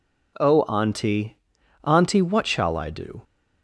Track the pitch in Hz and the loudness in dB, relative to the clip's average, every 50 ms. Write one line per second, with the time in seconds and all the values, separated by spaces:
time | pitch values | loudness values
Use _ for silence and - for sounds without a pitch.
0 | _ _ _ _ _ _ _ - 151 143 151 156 - - 107 104 107 107 104 - | _ _ _ _ _ _ _ 0 2 4 4 4 2 2 -2 0 0 0 -2 -2
1 | - 110 104 104 104 110 _ _ _ _ _ _ _ _ _ _ - 147 156 170 | -2 -2 -2 -2 -4 -6 _ _ _ _ _ _ _ _ _ _ -2 2 4 4
2 | 180 175 - 202 185 170 202 220 - - - - 98 85 82 80 78 78 82 - | 4 4 2 2 2 2 0 -2 -2 -2 -4 -2 -2 -2 -2 -4 -6 -8 -10 -10
3 | - - - 117 - _ _ _ _ _ _ _ | -12 -12 -14 -16 -18 _ _ _ _ _ _ _